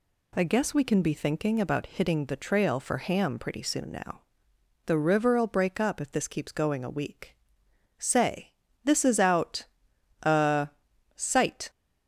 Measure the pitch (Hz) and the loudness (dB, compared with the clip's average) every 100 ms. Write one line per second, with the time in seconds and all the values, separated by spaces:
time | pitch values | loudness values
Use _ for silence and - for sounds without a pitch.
0 | _ _ _ - 170 226 294 294 269 202 | _ _ _ -4 0 0 2 0 2 2
1 | 160 151 147 156 214 226 190 139 - - | 2 0 -2 -2 -2 -2 0 -2 -2 -4
2 | 185 160 139 143 - 202 190 127 - 139 | 0 0 -2 -8 0 2 2 0 -4 -6
3 | - 190 175 117 - - - 131 - - | -2 0 0 -2 -8 -8 -6 -6 -6 -10
4 | - - _ _ _ _ _ _ - 160 | -12 -14 _ _ _ _ _ _ -2 0
5 | 151 208 247 240 226 190 185 - 214 - | 2 2 2 2 0 0 -2 0 -4 -4
6 | 147 156 - - - - 151 139 127 139 | -6 -6 -4 -8 -8 -2 -2 -2 -6 -6
7 | 147 - - _ _ _ _ _ _ _ | -8 -10 -20 _ _ _ _ _ _ _
8 | - 247 196 - - _ _ _ 262 294 | 0 2 2 -4 -18 _ _ _ 0 4
9 | 269 220 185 170 - - - _ _ _ | 4 4 4 2 0 -8 -12 _ _ _
10 | _ _ 156 156 151 147 147 _ _ _ | _ _ 2 4 4 2 -2 _ _ _
11 | _ - - 262 226 - - _ _ _ | _ -10 0 2 0 -4 -16 _ _ _